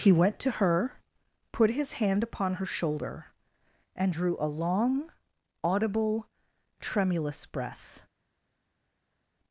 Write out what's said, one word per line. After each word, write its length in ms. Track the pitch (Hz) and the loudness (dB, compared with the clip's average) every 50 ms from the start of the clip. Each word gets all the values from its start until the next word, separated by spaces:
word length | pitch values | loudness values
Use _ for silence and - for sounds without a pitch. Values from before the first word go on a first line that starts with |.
He 100 | - 208 | 8 8
went 280 | 180 160 170 202 208 - | 8 8 6 4 2 0
to 120 | - 269 - | -4 -4 0
her, 400 | - 202 175 170 170 220 262 - - _ _ _ _ _ _ _ _ _ _ | 2 2 2 2 2 0 -2 -6 -12 _ _ _ _ _ _ _ _ _ _
put 180 | - - 226 214 | 0 2 2 2
his 220 | 233 269 285 - - - | 2 -2 -4 -6 -4 -2
hand 220 | 226 196 196 202 233 | 0 0 2 0 -2
upon 320 | 233 - - 202 185 185 | -4 -4 -4 -4 -4 -2
her 100 | 175 185 | -4 -6
shoulder, 640 | - - - - 151 151 147 127 120 135 151 - - _ _ _ _ _ _ _ _ _ _ _ _ _ | -6 -4 -2 -2 -2 -2 -2 -4 -6 -8 -10 -14 -18 _ _ _ _ _ _ _ _ _ _ _ _ _
and 160 | - 190 190 | -2 -2 -2
drew 280 | 160 160 180 180 175 - | 0 0 0 -2 0 0
a 80 | 151 | -2
long, 640 | 151 147 156 165 175 180 202 233 254 262 269 311 330 - _ _ _ _ _ _ _ _ _ | -4 -2 -2 -2 0 0 2 2 2 0 -2 -4 -6 -14 _ _ _ _ _ _ _ _ _
audible, 640 | - 170 185 202 220 214 190 220 220 214 214 220 214 _ _ _ _ _ _ _ _ _ _ _ | -2 0 0 2 0 0 0 0 0 0 0 -2 -4 _ _ _ _ _ _ _ _ _ _ _
tremulous 640 | - - - 165 - 190 175 170 151 147 143 - - | -8 -2 0 0 2 2 2 0 0 -2 -4 -6 -14
breath. 560 | - - 143 123 120 131 - - - - - - _ _ _ _ _ _ _ _ _ _ _ _ _ _ _ _ _ _ _ _ _ _ _ _ _ _ _ _ _ | -8 -6 -6 -6 -6 -8 -14 -20 -20 -20 -20 -20 _ _ _ _ _ _ _ _ _ _ _ _ _ _ _ _ _ _ _ _ _ _ _ _ _ _ _ _ _